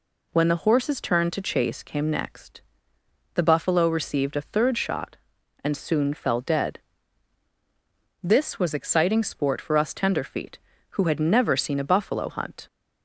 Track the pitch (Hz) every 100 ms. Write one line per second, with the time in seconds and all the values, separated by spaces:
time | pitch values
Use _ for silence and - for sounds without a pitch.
0 | _ _ _ 170 165 170 214 247 - 277
1 | - 175 175 - - 139 117 - - 147
2 | 151 151 - - - - _ _ _ _
3 | _ _ _ - 165 160 - 180 170 160
4 | - 143 139 147 - 214 247 240 - 80
5 | 76 - _ _ _ _ 151 147 - 156
6 | 143 143 139 120 - 156 85 - _ _
7 | _ _ _ _ _ _ _ _ _ _
8 | _ _ 175 233 - - 175 143 - 165
9 | 175 220 214 - 143 123 - 151 151 -
10 | 196 165 139 - - - _ _ _ -
11 | 170 151 156 220 208 131 - 139 143 190
12 | - 113 73 - - - - _ _ _